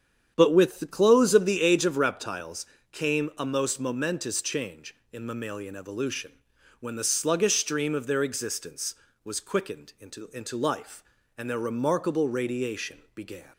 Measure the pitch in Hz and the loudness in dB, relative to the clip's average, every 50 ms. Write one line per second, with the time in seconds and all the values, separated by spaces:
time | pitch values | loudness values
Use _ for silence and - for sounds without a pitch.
0 | _ _ _ _ _ _ _ - 165 151 156 185 180 175 - - 170 - - - | _ _ _ _ _ _ _ 6 6 8 8 6 6 6 2 -10 -12 -10 0 4
1 | 196 214 233 254 254 190 196 214 185 190 202 170 160 170 175 165 170 180 143 139 | 8 8 8 8 8 8 6 6 6 6 2 4 4 4 6 6 4 0 2 4
2 | 139 123 107 - - 117 95 90 85 82 85 - - _ _ _ _ _ - - | 2 2 2 -2 -8 -8 -8 -8 -8 -10 -10 -12 -14 _ _ _ _ _ -8 -4
3 | 160 151 151 151 147 151 - - 139 135 135 135 135 131 - - 131 127 120 127 | -2 0 0 0 0 -2 -6 -6 -6 -2 0 0 0 0 -2 -4 -4 -4 -2 -2
4 | 143 165 180 160 - 123 107 - - - - 147 123 98 82 78 78 - - _ | -2 -4 -4 -4 -6 -4 -6 -4 -4 -4 -4 -4 -6 -6 -12 -16 -18 -20 -20 _
5 | _ _ - 117 117 117 117 117 113 107 104 104 101 95 98 98 92 101 101 110 | _ _ -14 -12 -10 -8 -8 -8 -8 -8 -8 -10 -10 -10 -12 -12 -12 -10 -6 -4
6 | 139 127 120 - - - _ _ _ _ _ _ _ - - _ 120 120 117 113 | -4 -4 -4 -6 -10 -12 _ _ _ _ _ _ _ -20 -20 _ -10 -10 -8 -4
7 | 110 - - - - 151 170 170 208 208 - - - - 151 147 147 151 151 143 | -2 -2 -2 0 2 2 2 4 2 2 2 0 0 -2 -2 -2 0 0 -2 -2
8 | 120 123 139 135 143 135 117 - 123 107 - - - 85 73 - - - - _ | -2 -2 0 0 0 -2 -2 -6 -6 -6 -6 -8 -10 -12 -10 -8 -8 -8 -8 _
9 | _ _ _ _ _ 107 - - - - - 196 190 - 95 73 73 - _ _ | _ _ _ _ _ -8 -8 -8 -6 -2 -2 -2 -2 -2 -12 -12 -12 -20 _ _
10 | 101 95 - 107 107 - - 127 110 - 127 117 127 156 - - - - - - | -20 -16 -14 -14 -14 -12 -12 -12 -10 -8 -4 0 0 0 0 -2 -6 -16 -20 -20
11 | _ _ _ _ _ _ _ - 117 120 123 117 113 117 113 120 127 147 175 175 | _ _ _ _ _ _ _ -10 -8 -6 -4 -4 -4 -4 -4 0 0 2 0 2
12 | 175 180 151 156 156 131 117 127 123 120 123 123 127 120 110 98 - - - - | 0 -2 0 0 0 0 0 -2 -2 -2 -2 -4 -4 -4 -4 -6 -10 -12 -12 -16
13 | _ _ _ - 104 - 101 92 - - - | _ _ _ -14 -12 -12 -14 -16 -16 -20 -20